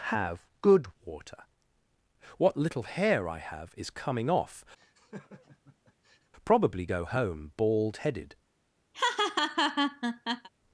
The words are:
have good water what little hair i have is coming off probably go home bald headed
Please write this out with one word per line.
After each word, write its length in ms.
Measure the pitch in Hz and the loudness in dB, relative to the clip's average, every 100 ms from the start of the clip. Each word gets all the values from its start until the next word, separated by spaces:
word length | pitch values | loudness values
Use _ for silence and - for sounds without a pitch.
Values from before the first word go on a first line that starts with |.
have 400 | - 110 90 87 _ _ | -2 -2 -2 -6 _ _
good 260 | 202 190 131 _ | 8 8 6 _
water 320 | - 76 - - - _ _ _ _ _ _ _ - - | -14 -14 -14 -20 -20 _ _ _ _ _ _ _ -20 0
what 200 | 175 - | 0 2
little 260 | 160 135 | -2 -4
hair 460 | 107 - 214 151 87 | -8 -2 0 0 -2
i 100 | 82 | -8
have 340 | - 78 82 - | -10 -12 -14 -12
is 120 | - | -12
coming 400 | - - 123 123 | -8 -4 -2 0
off 360 | 175 - - - - _ _ _ 196 - 196 _ - - _ _ _ _ _ _ - | 0 -2 -12 -20 -20 _ _ _ -18 -16 -20 _ -20 -20 _ _ _ _ _ _ -16
probably 420 | - 233 151 92 | 4 4 4 0
go 200 | 85 90 | -2 -2
home 480 | 85 127 110 78 76 - | 0 -2 -2 -4 -12 0
bald 420 | 110 110 110 | 2 4 0
headed 400 | 107 151 123 - - _ _ _ _ _ - 494 480 415 - 302 330 302 302 285 285 240 240 - 247 - _ _ | -2 -4 -4 -12 -20 _ _ _ _ _ -2 -2 0 -2 0 -2 0 0 2 0 0 -6 -4 -6 -6 -8 _ _